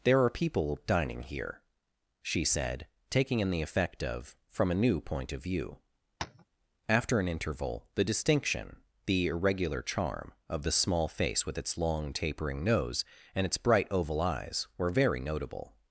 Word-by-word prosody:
"There 130 +1 +7
are 120 - +5
people 75 - -1
dining 65 -9 +1
here," - - -7 0.6
she - - 0
said, 60 +1 +1 0.2
taking 130 -2 +3
in 95 -3 +1
the 85 -3 0
effect 75 -3 -1
of 60 -2 -6
from 90 - +1
a 90 +3 +1
new 120 -8 +4
point 65 -3 -6
of - - -7
view. 90 -3 -4 1.1
After 115 +1 +4
an 90 - 0
interval, 80 -2 -5
the - - +4
distinction, 135 +7 +1 0.3
the 90 -2 +2
irregular 85 -6 0
charm, - - -3 0.2
of 80 -3 -4
the 80 +1 -1
small 85 -2 +4
face - - +1
with - - -6
its - - -2
long 80 -4 -2
tapering 70 -3 -3
nose - - +2 0.3
and 95 0 +2
its 85 - +1
bright 115 -5 +4
oval 80 -5 0
eyes 90 -7 -1
were 90 -1 +1
very 130 - +3
notable. 75 +2 -6
85 Hz, 160 wpm, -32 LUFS, 75-100 Hz, 1.1 s, There